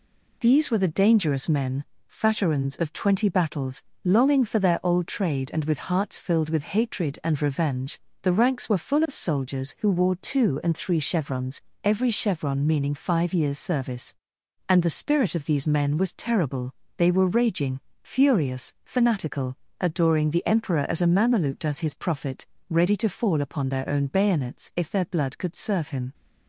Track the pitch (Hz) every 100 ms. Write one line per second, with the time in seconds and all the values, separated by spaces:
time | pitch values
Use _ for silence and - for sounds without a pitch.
0 | _ _ _ _ 233 277 302 220 185 -
1 | 202 226 160 139 - 147 131 131 - -
2 | _ - 220 214 180 143 135 - 160 -
3 | 202 190 208 170 160 147 131 131 - -
4 | 180 202 269 285 233 214 180 170 180 175
5 | 175 - 185 139 135 160 151 151 - 180
6 | 208 - - 165 156 156 - 202 233 -
7 | 156 - 170 147 147 139 156 127 135 -
8 | - - 185 180 247 254 - 196 - 294
9 | 311 - - 143 131 135 131 - 208 175
10 | 185 185 - 277 220 135 175 160 - 170
11 | - 165 147 131 127 - - _ 202 208
12 | 254 208 214 180 147 139 151 151 139 143
13 | - 165 170 185 147 143 - 147 131 123
14 | - _ _ _ _ _ - 180 165 -
15 | - 302 214 165 147 147 151 147 143 151
16 | 160 - 233 233 - 135 123 _ - -
17 | 175 180 185 220 240 - 135 131 - -
18 | - - 285 214 135 127 - _ - 254
19 | 233 208 156 - 131 135 - _ 180 -
20 | 165 156 151 165 - 220 - 160 143 -
21 | 175 180 240 233 147 139 151 143 156 -
22 | - 151 139 - - - _ 165 175 208
23 | 214 - 226 156 143 151 135 135 - 143
24 | 139 190 208 165 123 - - - 170 202
25 | 180 165 135 - 175 - - 190 151 135
26 | 123 - _ _